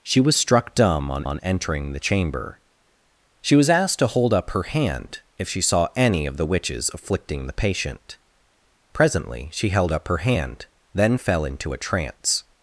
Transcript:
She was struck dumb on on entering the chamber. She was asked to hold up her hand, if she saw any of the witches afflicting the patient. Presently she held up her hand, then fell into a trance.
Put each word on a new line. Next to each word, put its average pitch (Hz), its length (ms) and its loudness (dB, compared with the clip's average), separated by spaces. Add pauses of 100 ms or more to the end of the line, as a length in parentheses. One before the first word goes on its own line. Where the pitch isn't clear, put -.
She - 160 2
was 143 160 4
struck - 400 2
dumb 78 360 2
on 69 140 -4
on 73 160 -4
entering 78 500 -2
the 71 60 -8
chamber. 82 640 -2 (800)
She - 140 4
was 143 140 6
asked 180 300 2
to 139 80 4
hold 120 260 2
up 92 180 0
her 95 120 -2
hand, - 560 -4 (180)
if 92 120 -6
she 90 120 -4
saw 85 340 2
any 107 300 2
of 69 120 -6
the 80 80 0
witches 78 480 -2
afflicting 76 540 -4
the 69 60 -8
patient. - 640 -4 (760)
Presently 78 580 0
she - 180 -2
held 92 220 2
up 78 160 -2
her 87 120 0
hand, 92 480 -2 (260)
then 107 240 2
fell 85 280 0
into 69 280 -6
a 65 60 -6
trance. - 680 -4 (200)